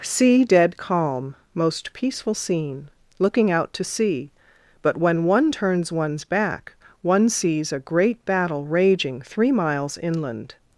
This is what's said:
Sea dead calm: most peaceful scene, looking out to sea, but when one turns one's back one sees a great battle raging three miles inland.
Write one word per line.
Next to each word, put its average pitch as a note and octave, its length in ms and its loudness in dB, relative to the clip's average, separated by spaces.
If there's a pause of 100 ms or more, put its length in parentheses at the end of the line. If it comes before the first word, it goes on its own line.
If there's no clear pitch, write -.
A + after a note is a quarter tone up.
Sea B3+ 420 4
dead F3 340 4
calm: C#3 580 -4 (200)
most E3 380 -2
peaceful B3 400 -4
scene, C#3+ 560 -6 (300)
looking G#3 320 2
out E3 220 0
to F#3 120 -6
sea, D3+ 460 -2 (500)
but D3+ 160 0
when E3 280 0
one A#3+ 260 2
turns F3+ 400 -2
one's D#3 320 -4
back - 480 -4 (300)
one G3+ 280 2
sees D#3 440 -2
a C#3 80 -6
great F#3 440 0
battle F3 380 -2
raging D#3+ 580 0
three A3+ 300 0
miles D3 460 0
inland. C#3+ 580 -4 (220)